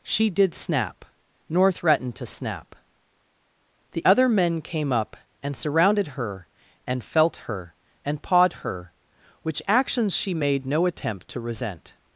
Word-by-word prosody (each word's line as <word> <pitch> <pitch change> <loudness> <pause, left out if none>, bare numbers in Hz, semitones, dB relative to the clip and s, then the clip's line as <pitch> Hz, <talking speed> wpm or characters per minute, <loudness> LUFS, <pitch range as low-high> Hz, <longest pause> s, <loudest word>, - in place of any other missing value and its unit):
She 220 0 +2
did 190 -1 +3
snap, - - -3 0.4
nor 185 +4 +4
threaten 155 -8 +1
to - - -8
snap. - - -8 1.2
The 165 - -5
other 255 +7 +6
men 175 -7 +2
came 150 -3 -3
up, 110 -3 -1 0.3
and 140 -1 -4
surrounded 170 - +3
her, 105 - -6 0.4
and 125 -1 -2
felt 160 +1 +3
her, 90 -6 -8 0.3
and 145 +1 -3
pawed 180 -1 +5
her, 90 -1 -6 0.5
which 160 -2 -3
actions 230 -2 +3
she 190 -3 0
made 140 -3 0
no 155 +6 +2
attempt 110 - -4
to 125 - -6
resent. 115 -6 -7
155 Hz, 145 wpm, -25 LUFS, 125-185 Hz, 1.2 s, other